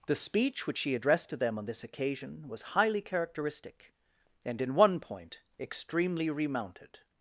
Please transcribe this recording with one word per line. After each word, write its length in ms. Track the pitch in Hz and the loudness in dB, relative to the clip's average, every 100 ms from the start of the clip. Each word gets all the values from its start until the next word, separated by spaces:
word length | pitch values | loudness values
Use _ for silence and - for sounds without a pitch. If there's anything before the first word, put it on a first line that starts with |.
| - | 2
The 80 | |
speech 500 | 143 - 208 262 - | 2 4 4 2 0
which 140 | - - | -4 -2
she 180 | 147 | 0
addressed 380 | 123 127 165 - | 0 4 4 2
to 60 | 131 | 0
them 200 | 120 107 | 0 0
on 80 | |
this 180 | 104 113 | -4 -4
occasion 640 | 113 - 135 135 135 151 147 | -6 -4 -4 -4 -8 -12 -10
was 260 | 113 - 190 | -10 -2 2
highly 240 | 220 208 | 2 2
characteristic, 920 | 202 185 170 - 147 - - _ - _ _ _ _ _ | -2 -2 -2 -2 -4 -4 -10 _ -20 _ _ _ _ _
and 160 | 123 120 | -6 -2
in 140 | 127 | 0
one 240 | 139 208 175 | 6 6 6
point 420 | - 98 82 - _ - | -6 -14 -12 -20 _ -12
extremely 720 | 131 - - 165 180 170 160 | -6 -6 -2 0 0 0 -2
remounted. 720 | 147 147 131 98 - - - _ _ | -2 -2 -2 -6 -12 -20 -20 _ _